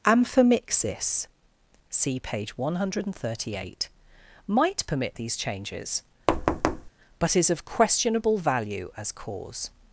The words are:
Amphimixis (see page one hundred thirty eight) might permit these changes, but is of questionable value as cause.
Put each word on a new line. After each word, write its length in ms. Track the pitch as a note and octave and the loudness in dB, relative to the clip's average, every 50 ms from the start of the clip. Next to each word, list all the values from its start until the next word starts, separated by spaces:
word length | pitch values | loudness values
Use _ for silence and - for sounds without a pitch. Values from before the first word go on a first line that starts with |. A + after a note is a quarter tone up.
| _ | _
Amphimixis 1200 | G#3 A3+ A#3+ B3 - - C4+ B3 A#3+ A#3+ - - - - - - G#2+ - - - - - - - - _ _ _ _ _ _ _ _ _ _ _ _ | 6 6 6 4 6 6 6 8 8 6 4 2 -2 -4 -2 -2 -2 -4 -4 -6 -6 -4 -6 -8 -10 _ _ _ _ _ _ _ _ _ _ _ _
(see 280 | - - - C#3+ C3 B2+ | -6 -4 -2 -2 -2 -4
page 380 | - - - G#2+ G2+ - - | -4 -6 -6 -4 -4 -6 -6
one 200 | - B2 D3 F3 | -4 -4 -2 0
hundred 280 | F3+ G3+ F#3+ F#3 G#3 G3 G3+ F#3 | 0 -2 -2 -2 -4 -4 -4 -6
thirty 380 | - - A2+ A#2 - - A#2 | -4 -4 -4 -4 -4 -6 -6
eight) 380 | G#2 F#2+ F#2 F#2 - _ - - _ _ _ - - - - - - - - | -6 -6 -8 -10 -6 _ -8 -8 _ _ _ -20 -20 -20 -20 -20 -20 -14 -6
might 360 | - G3+ B3 D4+ F#4 G4+ - - | 0 2 2 2 2 0 -4 -4
permit 300 | - D#3 C3+ B2+ - - | -2 -2 -2 -2 -4 -4
these 200 | - A2+ A#2 - | -6 -6 -6 -6
changes, 680 | - - B2 G#2 F#2+ G2+ - F#2 F#2 - - - - _ _ _ _ _ - - - - - - - - - - - - - _ _ _ _ - _ | -4 -4 -6 -6 -6 -8 -8 -8 -8 -8 -6 -6 -6 _ _ _ _ _ 0 0 2 0 0 0 2 0 0 0 -2 -10 -18 _ _ _ _ -4 _
but 160 | E3+ E3 - | 0 2 4
is 160 | F#3+ E3 - | 2 4 2
of 120 | F3 - - | 0 -2 -2
questionable 760 | - - - G3 F3+ - - - A#3+ A3+ A3+ - A3 A3 G3+ | -10 4 4 4 4 4 2 2 0 0 2 2 2 0 2
value 500 | E3 D3+ C3 B2 A2 G#2 G2+ F#2+ F2+ E2+ - | 2 0 0 0 -2 -2 -4 -6 -6 -8 -10
as 140 | - G#2 - | -8 -10 -10
cause. 580 | - - - - G2+ F#2 F2 - - - - - - _ - - | -10 -10 -10 -8 -8 -8 -10 -10 -10 -10 -12 -12 -14 _ -20 -20